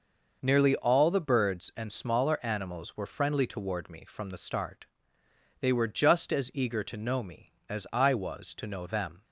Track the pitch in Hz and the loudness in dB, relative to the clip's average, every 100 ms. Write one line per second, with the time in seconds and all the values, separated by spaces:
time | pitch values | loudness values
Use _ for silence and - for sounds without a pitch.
0 | _ _ _ _ 131 139 139 135 120 131 | _ _ _ _ 2 4 6 4 4 6
1 | 156 185 151 120 101 90 - - 110 - | 6 2 2 4 4 0 -6 -6 -4 -4
2 | 123 117 139 156 117 107 95 87 80 - | 0 2 2 0 -2 -4 -4 -6 -8 -8
3 | 101 - 147 147 127 - 95 90 - 78 | -8 -2 0 2 0 -2 -2 -4 -4 -16
4 | 87 - 98 92 - 110 85 - - _ | -14 -10 -8 -6 -4 -4 -4 -10 -20 _
5 | _ _ _ _ _ _ 131 123 113 - | _ _ _ _ _ _ 0 0 -2 2
6 | 147 170 - 143 127 139 127 113 - 107 | 4 4 2 -2 -2 -2 -2 -2 -4 -6
7 | 113 131 98 82 - _ _ 107 - 120 | -4 -4 -4 -12 -20 _ _ -6 -4 2
8 | 139 123 90 73 - - 107 98 90 107 | 2 2 -2 -6 -8 -8 -6 -6 -4 -4
9 | 87 82 _ | -4 -8 _